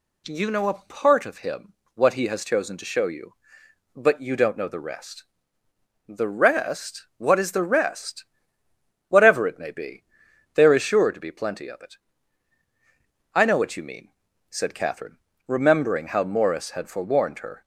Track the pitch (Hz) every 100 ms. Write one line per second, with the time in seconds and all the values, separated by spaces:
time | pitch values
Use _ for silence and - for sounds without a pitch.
0 | _ _ - 151 214 214 202 196 _ -
1 | 285 277 107 - 90 65 - _ _ -
2 | 127 123 113 107 - 110 95 92 - 123
3 | 98 76 - _ _ - _ _ _ 135
4 | 131 147 131 123 113 101 92 87 73 62
5 | - - _ _ _ _ _ _ _ _
6 | - 104 110 101 196 311 - 151 - -
7 | _ _ 123 190 190 190 175 220 - -
8 | - - _ _ _ _ _ _ _ _
9 | _ 190 220 151 95 - 80 78 71 -
10 | _ _ _ _ _ - 156 135 - 208
11 | 131 - 80 - 110 101 64 64 - -
12 | _ _ _ _ _ _ _ _ _ _
13 | _ _ _ 175 220 165 104 - 73 62
14 | _ _ _ _ _ - - - 82 -
15 | - _ _ _ - 127 143 160 127 85
16 | 80 107 95 107 104 80 - - 82 98
17 | 92 139 90 - - -